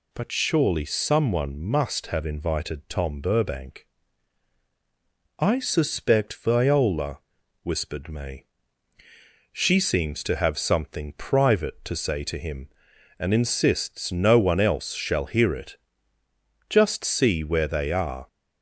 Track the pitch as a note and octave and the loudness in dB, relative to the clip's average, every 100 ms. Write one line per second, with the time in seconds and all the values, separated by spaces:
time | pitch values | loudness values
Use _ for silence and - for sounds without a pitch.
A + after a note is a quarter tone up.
0 | _ - A#2+ - - D#3+ A#2+ D#2+ D2 - | _ -12 -6 -4 0 2 2 0 -2 -6
1 | - D3+ C#3 F2 C#2+ C#2+ F2 C#3+ C3 - | 0 2 2 0 -2 -6 -2 -2 -2 -6
2 | - E2 D#2 D2+ E2 D#2 - D2+ _ - | -4 -4 -4 -4 -2 -2 -4 -10 _ -2
3 | E2+ D2 E2+ A2+ G#2+ C2+ C2 - _ _ | -2 -2 0 0 0 -6 -10 -18 _ _
4 | _ _ _ _ _ _ _ _ _ _ | _ _ _ _ _ _ _ _ _ _
5 | _ _ _ - E3+ C4 - - D3 - | _ _ _ -2 0 0 0 0 0 -2
6 | - A2 G#2 - - A#2+ C3 C#3+ A#2+ D#2+ | 4 4 2 -4 0 2 4 4 4 0
7 | D2 C#2 _ _ _ _ F2 D#2+ - D2 | -4 -8 _ _ _ _ -4 -4 -4 -10
8 | D#2 D2+ C#2 C2+ _ _ _ _ _ _ | -8 -10 -8 -12 _ _ _ _ _ _
9 | - - - _ _ - - F#3 - F#2 | -20 -20 -20 _ _ -4 2 2 2 0
10 | D#2 D2 - E2 E2+ D#2 - E2+ D2+ D#2+ | -2 -6 -4 0 0 0 0 0 0 -8
11 | D2+ - - C3+ C3+ G2 D2 - - E2+ | -10 -10 0 2 4 2 0 -8 -8 -6
12 | - D2 D2 D2+ D#2 C#2 C2 _ _ _ | -4 -4 -4 -6 -6 -8 -12 _ _ _
13 | _ _ F2+ A2 A#2+ - D3 - - - | _ _ 0 2 0 2 2 2 -4 -10
14 | - F2 G2+ A#2 F#2 E2+ G#2 C#2 - - | -6 0 6 6 6 4 2 0 -4 -8
15 | - D#2 C#2 A2 A2 C2 - - _ _ | -2 -2 0 2 2 0 -8 -20 _ _
16 | _ _ _ _ _ _ _ G#3+ G#3+ - | _ _ _ _ _ _ _ 4 4 0
17 | - - B2 E2+ D2+ E2 D2+ D2+ D2 F2+ | -6 2 2 2 0 0 2 0 0 -2
18 | D#2+ C2 C2 _ _ _ | -2 -6 -14 _ _ _